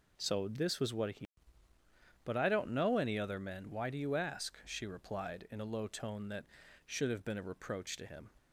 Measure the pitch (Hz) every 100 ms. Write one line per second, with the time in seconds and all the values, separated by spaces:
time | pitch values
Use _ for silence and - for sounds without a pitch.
0 | _ - - 101 98 117 175 - 123 113
1 | 107 - 104 _ - - - _ _ -
2 | - - - 117 165 214 - 123 190 240
3 | 127 104 101 98 98 92 101 104 127 139
4 | 143 143 175 - - - - - 107 90
5 | - 101 95 90 - 110 107 110 107 -
6 | 113 104 104 104 - - - - - -
7 | 135 110 113 104 92 90 - 98 90 -
8 | 85 78 - - _